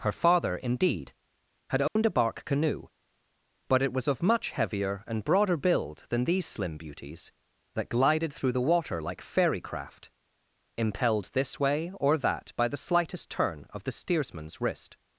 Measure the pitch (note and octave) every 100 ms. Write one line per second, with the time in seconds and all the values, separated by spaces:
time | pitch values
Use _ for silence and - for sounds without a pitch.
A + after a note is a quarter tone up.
0 | A2 - E3+ F3 A2 F2+ A#2+ B2 F3+ F#2
1 | C2+ _ _ _ _ _ _ C3+ C#3 A3
2 | G#3+ D#3 A#2 - - C#3 D#3 E2 F2+ _
3 | _ _ _ _ _ _ _ B2+ C3 B2+
4 | C3+ C3+ F3+ A#3 - - A2 G2 G2 G2+
5 | - A2+ B2 F#3 G3+ E3 F3+ D3 D2+ D#2
6 | - A#2+ B2 F#3 F3+ - F2+ D#2 D#2 D2
7 | C#2+ E2 - _ _ _ _ - - A#2+
8 | C3+ D#3 D#3 - C3 B2 B2+ E3+ - E2+
9 | D#2 F2+ - - F3 G2+ - D2+ C#2+ -
10 | - _ _ _ _ _ _ - A2 -
11 | B2 G#2+ F#2+ C3 C#3 - C#3 D3 E3+ G3
12 | C#3+ D3+ B2 E2 - - A#2+ C#3 - E3+
13 | E3+ - - - B2 D2+ - G2+ - -
14 | - E3+ C#3 - D#2 - A#2 - - -
15 | _